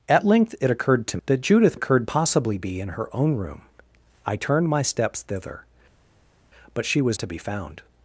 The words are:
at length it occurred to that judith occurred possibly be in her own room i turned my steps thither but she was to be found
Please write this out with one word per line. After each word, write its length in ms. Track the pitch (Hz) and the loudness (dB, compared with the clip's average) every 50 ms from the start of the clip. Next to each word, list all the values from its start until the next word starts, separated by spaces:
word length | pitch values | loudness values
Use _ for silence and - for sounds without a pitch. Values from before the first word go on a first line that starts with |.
| _ - | _ 4
at 160 | 139 - - | 2 4 6
length 300 | 202 214 233 220 - - - | 4 4 4 4 2 0 -2
it 120 | 135 127 | 0 0
occurred 340 | 120 - - - 131 120 110 | 0 0 2 2 2 2 2
to 100 | - - - _ | -6 -8 -8 _
that 160 | - 135 131 | 0 -2 0
judith 380 | 131 - 202 226 226 175 - | 4 4 4 6 6 4 2
occurred 340 | - - - 135 127 113 | 0 0 2 2 2 2
possibly 520 | - - 147 160 - - 139 120 113 104 95 | 0 -2 0 0 2 0 0 0 0 -4 -4
be 220 | 92 95 92 92 | -6 -6 -6 -6
in 100 | 98 98 | -8 -8
her 240 | - - 110 - - | -6 -8 -8 -6 -2
own 200 | 117 139 156 147 | 0 0 0 0
room 280 | 110 92 76 71 - - _ _ - _ _ _ _ _ _ _ _ _ | -2 -4 -8 -10 -14 -18 _ _ -20 _ _ _ _ _ _ _ _ _
i 100 | 101 107 | -6 -6
turned 360 | 104 - - 139 156 175 160 | -4 -2 0 0 2 2 2
my 140 | 147 147 131 | 0 0 -2
steps 400 | - - - 113 104 - - - | -2 -2 -2 -2 -2 -4 -10 -10
thither 420 | - 101 95 - 73 67 - _ _ _ _ _ _ _ _ _ _ _ _ _ _ _ _ _ _ _ - - - _ | -8 -8 -8 -8 -12 -16 -16 _ _ _ _ _ _ _ _ _ _ _ _ _ _ _ _ _ _ _ -20 -20 -8 _
but 100 | 117 113 | -6 -4
she 160 | - - 147 | 0 0 2
was 180 | 135 123 107 - | 2 2 0 -2
to 80 | - | -6
be 100 | 90 85 | -8 -10
found 440 | 82 - - 101 104 85 71 78 - _ _ _ _ | -10 -8 -8 -8 -6 -8 -10 -14 -18 _ _ _ _